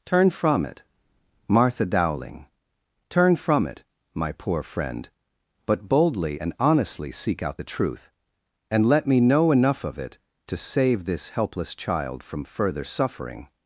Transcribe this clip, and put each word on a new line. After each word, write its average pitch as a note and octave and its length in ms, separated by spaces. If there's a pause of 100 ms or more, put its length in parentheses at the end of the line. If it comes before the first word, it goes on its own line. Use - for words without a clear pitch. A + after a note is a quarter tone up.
Turn F#3 240
from C#3+ 360
it, - 180 (640)
Martha A#2+ 380
Dowling, D2+ 640 (600)
turn F3+ 260
from C#3+ 320
it, - 160 (300)
my D#2 180
poor D#2 320
friend, B1+ 460 (560)
but G#2+ 220
boldly F#2+ 540
and E2+ 200
honestly A#2+ 520
seek - 320
out D2 160
the - 60
truth, - 480 (600)
and A2 160
let C#3+ 200
me C3 140
know D3 300
enough C3 320
of C#2+ 160
it C2 200 (280)
to F2+ 100
save B2+ 480
this E2+ 240
helpless F#2+ 460
child C#2 480
from D2 220
further D#2 400
suffering." B1 640 (160)